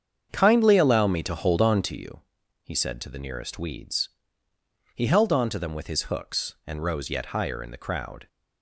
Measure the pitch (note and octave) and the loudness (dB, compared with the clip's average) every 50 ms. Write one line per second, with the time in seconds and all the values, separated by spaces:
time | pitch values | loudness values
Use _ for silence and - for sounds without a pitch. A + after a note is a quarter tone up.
0 | _ _ _ _ _ _ - - G3 G#3 A#3 A#3+ A3 A3 G#3 F#3+ D#3 C3+ A#2+ A2 | _ _ _ _ _ _ 0 4 6 6 6 6 6 6 6 6 6 6 6 4
1 | G#2+ G2 F#2 E2 D#2+ - E2+ - - F#2+ F2 F2 A2+ A2+ A2 G2+ F#2 - - - | 4 4 2 0 -2 -4 -6 0 2 2 4 4 4 4 4 2 0 -2 -8 -8
2 | - - - - _ _ _ _ _ _ _ _ _ - D#2+ - - B1+ B1 A#1+ | -10 -14 -14 -18 _ _ _ _ _ _ _ _ _ -8 -6 -4 -4 -4 -6 -8
3 | - C#2 B1 C2+ C#2 C2+ B1+ A#1+ A#1+ - - - F2 E2 C2+ G#1+ A#1 - - - | -10 -10 -10 -10 -8 -8 -8 -8 -8 -10 -8 -6 -6 -6 -6 -8 -10 -8 -6 -6
4 | - - _ _ _ _ _ _ _ _ _ _ _ _ _ _ _ _ _ - | -6 -6 _ _ _ _ _ _ _ _ _ _ _ _ _ _ _ _ _ -4
5 | A#2+ A2 D#3 G3+ A3+ F#3+ E3 C3 A#2+ A2+ G#2 F#2 E2+ D#2 D#2 D#2 - - D#2+ C#2+ | 0 2 4 4 4 4 2 2 2 0 -2 -4 -4 -4 -6 -6 -6 -4 -6 -6
6 | - - - - - _ - - - - _ _ _ D#2+ D#2 D2+ D#2 F2 E2 D2 | -4 -4 -6 -6 -6 _ -8 -8 -8 -8 _ _ _ -10 -8 -4 -4 -2 -4 -4
7 | C#2 - C#2 C2 - - - A2 G2 C#2+ B1 A#1 A#1+ A#1 A#1+ - - - F2+ D2 | -4 -6 -6 -6 -6 -4 -4 -4 -4 -2 -4 -6 -8 -12 -14 -12 -8 -6 -6 -6
8 | A#1 - G1+ G#1+ - _ _ _ _ _ _ _ | -6 -10 -14 -16 -18 _ _ _ _ _ _ _